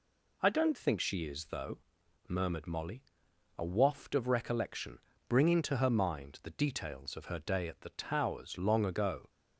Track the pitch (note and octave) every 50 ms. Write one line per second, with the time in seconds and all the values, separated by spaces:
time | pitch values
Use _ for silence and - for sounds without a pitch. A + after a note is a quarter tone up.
0 | _ _ _ _ _ _ _ _ - G3+ G#3+ D4+ D#4+ D#4+ C#4 - - - A2+ F#2
1 | - - - F2+ E2 D2+ C#2+ D2+ - - - C#2+ C2 D#2+ - - _ _ _ _
2 | _ _ _ _ _ - F2 F2+ F#2 F2+ E2+ D#2+ - F2 E2 D#2+ D#2+ E2+ G#2+ C3+
3 | _ _ _ _ _ _ _ _ _ _ _ - E2+ F2+ F2+ G#2 C3 C#3+ C#3+ -
4 | - - - C3+ A#2 B2 B2 A#2+ - - A#2+ A#2 F#2+ - - - - - A#1+ -
5 | _ _ _ _ _ _ A#2+ B2+ D3 E3+ F3 E3+ D#3 - C#3+ A#2 C3 B2+ B2 G#2+
6 | F#2+ F2+ D#2 C#2+ C#2 C#2+ - - - - - - D3 C#3+ C3 - G2+ D#2 C#2 C2+
7 | C#2 - - - - - F2 E2 - - F#2+ F#2 F2 E2 D#2+ _ - F2 _ -
8 | - - D3+ D3+ C3+ G#2 D#2 B1 C2 - - F2+ F2+ G2+ A2 A2+ G#2 F#2+ F2 G#2+
9 | G#2 G2 E2 C2 - - _ _ _ _ _